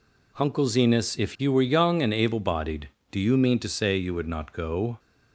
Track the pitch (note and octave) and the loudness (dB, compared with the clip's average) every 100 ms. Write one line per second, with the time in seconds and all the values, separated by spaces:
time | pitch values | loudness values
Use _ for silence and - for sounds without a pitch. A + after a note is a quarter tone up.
0 | _ _ _ - C#3+ D3+ C3+ A#2 A#2+ A#2 | _ _ _ -4 -2 0 0 4 4 4
1 | G#2 - G2+ - C#3 C3+ B2+ D#3 E3+ F3 | 0 -4 -4 -2 0 2 2 2 2 2
2 | A#2+ A2 A2+ A2+ F#2+ E2 D#2+ D#2 D2+ _ | 0 2 0 0 -2 -2 -4 -6 -10 _
3 | _ G2 G2+ C3 B2+ B2 G#2 - G#2+ G2 | _ -2 0 2 2 0 -2 -2 0 0
4 | F2+ E2+ D#2+ D#2+ D2+ - D#2+ E2+ A#2 A#2 | -2 -4 -4 -6 -8 -8 -4 -2 -4 -6
5 | _ _ _ | _ _ _